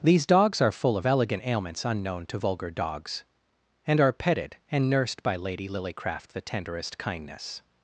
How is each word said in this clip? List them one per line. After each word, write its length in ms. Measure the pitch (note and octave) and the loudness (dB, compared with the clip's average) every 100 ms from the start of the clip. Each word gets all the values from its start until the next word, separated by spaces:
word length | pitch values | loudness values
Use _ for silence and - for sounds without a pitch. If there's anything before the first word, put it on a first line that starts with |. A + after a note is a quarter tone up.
These 220 | D3 F3 | 6 6
dogs 360 | C#3+ F3+ G#3 - | 6 6 6 4
are 100 | A#2+ | 2
full 260 | - C3 G#2 | 4 2 2
of 100 | B2 | 2
elegant 400 | C3+ A2 G2+ B2+ | 2 2 -2 -2
ailments 380 | A2+ F2+ E2 | -2 -2 -6
unknown 420 | A#2+ G#2+ F#2+ F2+ E2+ | -4 -2 -4 -6 -6
to 100 | |
vulgar 340 | G#2+ G2+ F#2 F2 | -2 -2 -2 -6
dogs; 540 | E2 E2 D2+ - - _ _ _ _ _ _ - | -4 -4 -6 -10 -12 _ _ _ _ _ _ 0
and 120 | D3+ | 4
are 140 | C3+ | 4
petted 440 | - F3 C#3 - - _ | 2 -2 -2 -4 -14 _
and 200 | C#3+ C3 | 0 2
nursed 340 | C3+ B2 - | 2 0 -4
by 140 | - F#2 | -4 -4
Lady 320 | F#2 F2+ G2 | -4 -6 -6
Lillycraft 640 | G2 F#2 - G2+ D#2+ - | -6 -6 -6 -6 -6 -10
the 80 | A#2+ | -12
tenderest 560 | - G#2+ E2+ E2+ - - | -6 -8 -6 -8 -8 -8
kindness. 680 | - E2+ D2 C#2+ - - _ _ | -8 -8 -10 -14 -14 -16 _ _